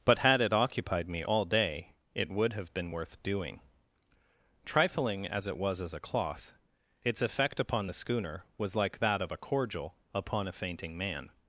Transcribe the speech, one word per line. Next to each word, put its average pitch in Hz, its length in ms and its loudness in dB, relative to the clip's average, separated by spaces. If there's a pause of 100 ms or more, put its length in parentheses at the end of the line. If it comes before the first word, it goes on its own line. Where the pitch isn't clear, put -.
But 120 160 6
had 131 220 6
it 107 120 4
occupied 95 540 2
me 85 160 -4
all 107 220 2
day 87 500 0 (200)
it 92 160 -2
would 107 220 2
have 101 200 -8
been 87 200 -4
worth 82 320 -8
doing. 95 380 -4 (1040)
Trifling 123 640 0
as 98 200 -2
it 82 100 -2
was 95 240 0
as 82 140 -4
a 76 60 -8
cloth, - 520 -4 (500)
its 120 180 0
effect 135 380 0
upon 104 300 0
the 90 60 -4
schooner 95 520 -4 (120)
was 104 180 -2
like 101 240 0
that 104 220 4
of 90 100 -2
a - 60 -4
cordial 104 580 -4 (180)
upon 101 340 0
a 90 60 -4
fainting 85 440 -6
man. 87 340 -4 (180)